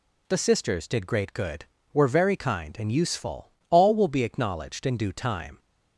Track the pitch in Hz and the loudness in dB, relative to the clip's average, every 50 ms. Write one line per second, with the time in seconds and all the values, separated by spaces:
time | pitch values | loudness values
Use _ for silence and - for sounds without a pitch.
0 | _ _ _ _ _ _ 185 170 - - 226 - - - 95 85 - - - 117 | _ _ _ _ _ _ -2 0 2 2 2 2 0 -4 -4 -4 -4 -4 -4 -4
1 | 95 - 123 104 98 - _ - 101 82 73 - - _ _ _ _ _ - 143 | -2 -2 -2 -2 -2 -4 _ -6 -6 -6 -6 -10 -14 _ _ _ _ _ 2 2
2 | 147 127 123 165 185 196 196 - - 139 107 87 78 76 - - 110 104 113 151 | 2 4 4 4 4 4 0 0 -2 -2 -2 -2 -6 -10 -10 -6 -4 -2 0 0
3 | 175 - - - - 85 73 64 - _ _ _ _ _ 170 170 185 208 226 214 | 0 0 -4 -6 -6 -8 -10 -10 -14 _ _ _ _ _ 6 6 6 6 4 2
4 | 208 160 139 139 120 107 - - 127 101 90 80 73 69 - - - 139 127 104 | 2 2 2 0 -2 -2 -2 -2 -2 -2 -2 -6 -8 -10 -12 -6 -4 -4 -2 0
5 | 113 98 - - - 123 104 85 73 67 - - _ _ _ _ _ _ _ | -2 -4 -4 -4 -4 -4 -4 -4 -8 -12 -16 -20 _ _ _ _ _ _ _